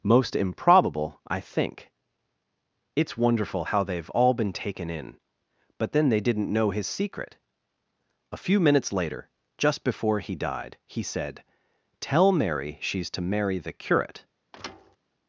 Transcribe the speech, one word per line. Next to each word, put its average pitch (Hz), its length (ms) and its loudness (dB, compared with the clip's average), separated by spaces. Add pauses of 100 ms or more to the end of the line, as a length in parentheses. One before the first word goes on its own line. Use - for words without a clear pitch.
(Most 117 320 4
improbable, 92 920 2
I 90 120 -4
think. - 520 -6 (1040)
It's - 220 -2
wonderful 110 480 2
how 101 200 0
they've 87 280 -4
all 127 220 4
been 110 200 -2
taken 92 360 -6
in; 69 280 -8 (600)
but 110 140 -2
then 151 160 4
they 110 140 4
didn't 104 320 0
know 110 180 2
his 101 160 -4
secret!) - 480 -8 (960)
A 92 60 -8
few 196 240 2
minutes 143 320 4
later, 78 360 -4 (280)
just 147 260 0
before 107 380 0
he 92 160 -8
died, 65 400 -8 (100)
he 113 160 -8
said: 73 400 -8 (560)
'Tell 180 320 2
Mary 76 480 -2
she's - 300 -6
to - 120 -8
marry 98 380 -2
the 80 140 -10
curate.' - 500 -4 (1040)